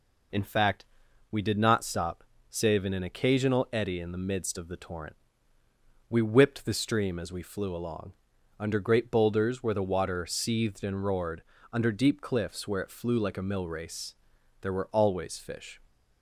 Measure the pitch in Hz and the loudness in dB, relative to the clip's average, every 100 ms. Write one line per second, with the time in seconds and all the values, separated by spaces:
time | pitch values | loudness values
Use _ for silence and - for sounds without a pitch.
0 | _ _ _ 101 98 110 104 95 - - | _ _ _ -4 -2 2 2 0 -12 -20
1 | _ _ _ 107 104 104 110 113 - 101 | _ _ _ -4 0 4 6 4 2 -4
2 | 85 - - _ _ - 110 104 95 92 | -4 -6 -18 _ _ 0 2 2 0 -4
3 | 90 - 131 135 135 127 - 110 101 90 | -6 -2 2 4 4 2 2 -2 -2 -4
4 | 85 90 95 98 - - 85 90 - 82 | -6 -6 -2 -2 -4 -8 -10 -12 -10 -10
5 | 76 - _ _ _ _ _ _ _ _ | -10 -16 _ _ _ _ _ _ _ _
6 | _ 117 110 113 139 - - 104 - 110 | _ 0 6 8 6 4 -4 -4 -2 0
7 | 98 87 82 90 - - 98 87 85 80 | 0 -2 -6 -8 -8 -6 -4 -4 -6 -8
8 | - - _ _ _ _ 107 104 95 113 | -14 -20 _ _ _ _ -2 -2 4 2
9 | - 117 110 107 110 127 113 101 92 92 | 4 4 4 4 0 0 -2 -2 0 0
10 | 95 90 82 - - 113 113 98 104 98 | 0 -2 -4 -4 -2 0 -2 -4 -6 -2
11 | 101 95 85 82 _ _ - 117 117 101 | -2 -2 -4 -8 _ _ -8 0 0 4
12 | 135 143 - 123 90 - - 95 - - | 2 2 -2 -2 -2 -8 -4 -4 -4 -6
13 | 117 120 101 98 95 98 87 80 82 - | 0 0 0 -4 -4 -4 -4 -6 -8 -10
14 | - _ _ _ _ _ 95 95 92 110 | -12 _ _ _ _ _ -4 -4 0 4
15 | 107 90 82 - - - - - _ _ | 4 2 -6 -12 -10 -12 -12 -20 _ _
16 | _ _ | _ _